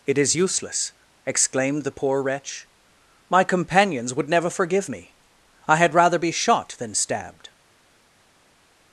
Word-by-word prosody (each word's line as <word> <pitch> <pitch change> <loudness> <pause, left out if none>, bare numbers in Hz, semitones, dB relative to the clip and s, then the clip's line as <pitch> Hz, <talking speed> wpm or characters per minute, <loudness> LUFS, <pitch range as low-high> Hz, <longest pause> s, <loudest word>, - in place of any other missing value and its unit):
"It 140 - 0
is 145 -1 +4
useless," 185 +3 -1 0.3
exclaimed 135 +3 +1
the 140 - -5
poor 135 0 -2
wretch, 135 0 -7 0.6
"my 185 +1 +5
companions 175 - +1
would 155 -1 -4
never 170 +1 +2
forgive 190 +2 -2
me. 85 +1 -14 0.5
I 155 - +6
had 170 +1 +3
rather 175 0 +5
be 170 -1 -2
shot 230 +7 0
than 115 -5 -10
stabbed." - - -3
160 Hz, 135 wpm, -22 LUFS, 135-175 Hz, 0.6 s, I